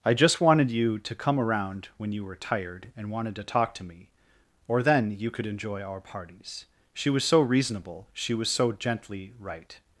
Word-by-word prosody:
I 115 +1 +4
just 160 +7 +6
wanted 155 -6 +6
you 115 -1 +1
to 105 +2 -8
come 140 +3 0
around 100 -5 -2
when 105 -1 -6
you 105 -1 -6
were 95 -1 -12
tired 90 0 -6
and 105 -1 -9
wanted 110 -2 -5
to 105 - -9
talk 115 +2 0
to - - -11
me, 90 0 -17 0.6
or 120 +2 +2
then 125 -7 +3
you 115 +2 -3
could 120 0 -7
enjoy 105 -1 -7
our 95 0 -9
parties" 95 -2 -13 0.3
She - - -1
was 135 -2 +2
so 160 +4 +6
reasonable, 115 - 0
she 120 - -3
was 115 -1 -1
so 120 +1 +2
gently 100 -3 -6
right! 90 -5 -13
110 Hz, 200 wpm, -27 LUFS, 95-120 Hz, 0.6 s, just